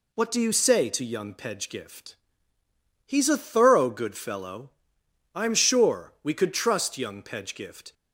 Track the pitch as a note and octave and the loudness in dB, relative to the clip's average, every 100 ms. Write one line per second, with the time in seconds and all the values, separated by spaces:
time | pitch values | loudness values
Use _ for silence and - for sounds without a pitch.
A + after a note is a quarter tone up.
0 | _ - A3+ A#3+ A3+ G#3 - A3+ A#2+ - | _ -4 -2 0 0 2 4 4 4 -2
1 | A#2+ A2+ G#2 F#2+ A#2 G2+ - G#2 E2 - | -4 -6 -8 -10 -10 -8 -10 -12 -14 -20
2 | - - _ _ _ _ _ _ _ _ | -20 -20 _ _ _ _ _ _ _ _
3 | _ C#4 C4+ D4 - A3 B3 G#3+ B2+ A2 | _ 0 2 0 0 6 8 8 4 -2
4 | A2 G2+ - G2+ F#2 G2 C3+ _ _ _ | -6 -6 -10 -8 -10 -12 -16 _ _ _
5 | _ _ _ E3+ A3+ A3 - B3+ G3+ G2 | _ _ _ -4 -2 2 2 4 4 2
6 | E2 _ C#3+ D#3 F3+ - A#3 F#3+ - - | -8 _ -6 0 0 0 0 0 -2 -6
7 | A2+ G2+ - A2 G2 - F#2 - - _ | -8 -8 -10 -10 -10 -12 -14 -14 -20 _
8 | _ | _